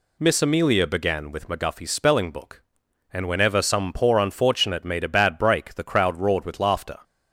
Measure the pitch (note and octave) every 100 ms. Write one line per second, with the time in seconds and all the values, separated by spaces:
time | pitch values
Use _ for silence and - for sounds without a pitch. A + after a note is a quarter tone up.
0 | _ _ D#3+ - D3 D#3+ E3 G#2 E2 F2
1 | E2+ D#2 D2 D2+ - E2+ E2+ - E2 -
2 | D3 C#3+ F2 D2+ - - _ _ _ _
3 | _ F#2 F2+ F2 G#2 G2 - G#2 F#2+ -
4 | A#2+ A2 G2 - B2+ B2 G#2+ E2+ F2+ F2
5 | E2 G2+ G2+ D#2 G#2+ F#2 - - - G#2+
6 | F#2 E2+ G2+ F#2+ E2+ - G2 F#2 - -
7 | _ _ _